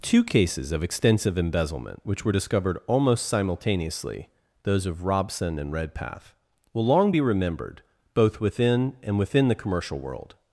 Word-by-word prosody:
Two 235 Hz, 0 st, +5 dB
cases 90 Hz, -, +1 dB
of 80 Hz, 0 st, -2 dB
extensive 105 Hz, +1 st, +2 dB
embezzlement 85 Hz, -3 st, -3 dB
which 100 Hz, -, -5 dB
were 105 Hz, -, +2 dB
discovered 95 Hz, -3 st, -1 dB
almost 125 Hz, 0 st, +3 dB
simultaneously, 95 Hz, -4 st, -3 dB, 0.3 s
those 100 Hz, -1 st, 0 dB
of 90 Hz, -1 st, -6 dB
Robson 95 Hz, -4 st, -1 dB
and 70 Hz, 0 st, -7 dB
Redpath, 80 Hz, -2 st, -8 dB, 0.4 s
will 115 Hz, 0 st, -1 dB
long 190 Hz, +10 st, +5 dB
be 160 Hz, -4 st, +3 dB
remembered 95 Hz, -, -2 dB, 0.3 s
both 110 Hz, -1 st, +3 dB
within 120 Hz, +5 st, +1 dB
and 105 Hz, -2 st, -1 dB
within 125 Hz, +7 st, +3 dB
the 115 Hz, -, +3 dB
commercial 85 Hz, -9 st, -4 dB
world. 65 Hz, -1 st, -11 dB
100 Hz, 150 wpm, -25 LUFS, 85-115 Hz, 0.4 s, Two